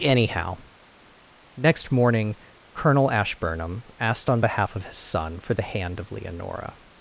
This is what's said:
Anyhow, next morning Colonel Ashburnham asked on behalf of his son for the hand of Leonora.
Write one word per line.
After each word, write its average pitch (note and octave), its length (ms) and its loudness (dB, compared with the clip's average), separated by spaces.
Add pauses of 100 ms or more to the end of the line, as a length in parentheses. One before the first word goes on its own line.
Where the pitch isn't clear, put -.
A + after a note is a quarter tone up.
Anyhow, A2 560 2 (1000)
next D3+ 340 0
morning A#2 460 2 (360)
Colonel C#3 380 4
Ashburnham F2 720 -2 (160)
asked A2+ 320 0
on A#2+ 120 4
behalf G#2+ 340 0
of F#2+ 100 -8
his - 120 -6
son E2 420 0
for - 160 -4
the - 80 -2
hand F2+ 360 -6
of F#2 120 -12
Leonora. F#2 640 -10 (260)